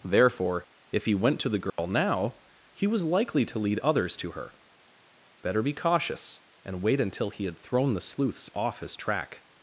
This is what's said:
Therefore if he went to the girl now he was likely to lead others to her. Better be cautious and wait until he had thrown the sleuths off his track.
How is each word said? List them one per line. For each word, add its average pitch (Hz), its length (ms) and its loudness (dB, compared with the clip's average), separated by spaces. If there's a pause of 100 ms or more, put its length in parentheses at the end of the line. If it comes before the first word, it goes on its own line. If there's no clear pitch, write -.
Therefore 95 640 2 (240)
if 104 140 0
he 107 100 4
went 107 240 2
to 131 100 -2
the 107 100 0
girl 90 280 -4
now 117 480 0 (380)
he - 140 -2
was 208 160 0
likely 165 420 2
to - 140 -4
lead 104 200 2
others 120 400 0
to 85 160 -8
her. - 220 -12 (880)
Better 98 220 0
be 143 100 0
cautious - 800 -2 (120)
and 92 200 -6
wait 127 180 4
until 101 300 -2
he 101 140 -6
had 87 120 -4
thrown 127 380 0
the 90 60 -2
sleuths - 520 -4
off 110 280 -4
his - 140 -8
track. - 460 -4 (220)